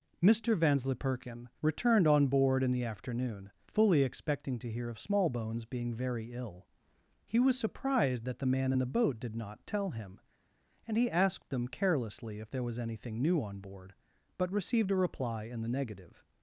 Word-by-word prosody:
Mister 220 +4 +5
Vanslyperken 130 - 0
returned 185 +5 +4
on 150 -2 +6
board 135 0 +3
in 130 - +2
the 125 -1 0
afternoon, 115 -2 -5 0.2
fully 205 -9 +5
expecting 135 0 -2
to 120 0 -7
hear 120 +1 -4
of 115 -2 -9
Smallbones 120 - -1
being 120 0 -4
very 120 -1 -4
ill. 115 -8 -8 0.6
He 230 - +2
was 255 0 +5
surprised 220 - 0
that 125 0 -5
the 140 - -3
man 130 0 +2
in 130 - +2
the 130 - +1
boat 135 - +1
did 115 -2 -6
not 105 -2 -8
tell 200 -3 -1
him, 100 -6 -9 0.7
and 220 -1 -1
he 240 +1 +3
asked 190 +1 +1
them 125 -3 -2
carelessly 125 - -2
if 110 0 -10
there 130 -2 -3
was 120 0 -4
anything 115 0 -5
new 165 +2 +3
on 100 -4 -7
board, 95 -1 -14 0.4
but 180 0 0
received 205 +1 +1
a - - +3
reply 125 - -1
in 115 +1 -7
the 115 - -4
negative. 110 -9 -5
125 Hz, 180 wpm, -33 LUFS, 115-175 Hz, 0.7 s, on